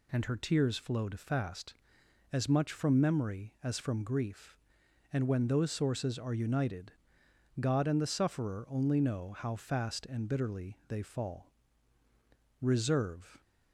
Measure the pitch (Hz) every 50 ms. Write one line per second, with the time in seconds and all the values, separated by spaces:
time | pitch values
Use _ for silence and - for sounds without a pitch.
0 | _ _ - 123 113 - 120 104 - - 170 156 143 123 110 - - - 123 113
1 | 110 101 98 101 - - 147 135 104 85 82 - - - - _ _ _ _ _
2 | _ _ _ _ _ _ - 131 120 - 143 147 151 - - - - 151 135 131
3 | 143 156 165 156 123 107 98 95 101 107 _ _ - 127 120 - - - 120 107
4 | 104 104 131 139 123 101 95 - - - - _ _ _ _ _ _ _ _ _
5 | _ _ - 139 131 127 135 127 120 120 135 147 165 156 - - 147 135 127 -
6 | - 131 120 123 117 127 120 113 113 110 123 139 139 120 95 90 92 101 - _
7 | _ _ _ _ _ _ _ _ _ _ _ - 123 131 131 135 139 151 151 151
8 | 151 143 - - 190 180 - - 120 104 95 101 117 - 135 131 135 139 147 143
9 | 143 127 107 92 90 95 104 - - 117 113 107 - - 139 127 117 110 - -
10 | - - 131 117 110 107 135 135 131 110 101 95 90 95 107 _ _ _ 113 107
11 | 101 - - 123 113 95 85 - - _ _ _ _ _ _ _ _ _ _ _
12 | _ _ _ _ _ _ _ _ _ _ _ _ 127 127 127 117 110 131 160 143
13 | 110 90 82 85 90 - - - _ _ _ _ _ _